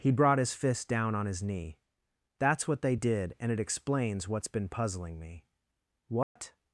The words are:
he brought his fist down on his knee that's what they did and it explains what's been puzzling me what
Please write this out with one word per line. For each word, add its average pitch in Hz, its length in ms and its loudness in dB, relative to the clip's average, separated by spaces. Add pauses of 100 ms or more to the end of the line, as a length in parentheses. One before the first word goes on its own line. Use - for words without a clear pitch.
he 135 80 6
brought 139 300 6
his 123 160 0
fist - 320 0
down 113 260 0
on 104 140 0
his 95 160 -4
knee 90 340 -6 (640)
that's 143 280 2
what 147 140 0
they 131 140 2
did 107 440 0
and 117 140 -2
it 113 80 0
explains 107 680 -2
what's 107 180 -2
been 101 220 -4
puzzling 90 500 -4
me 82 240 -14 (640)
what - 460 -6 (200)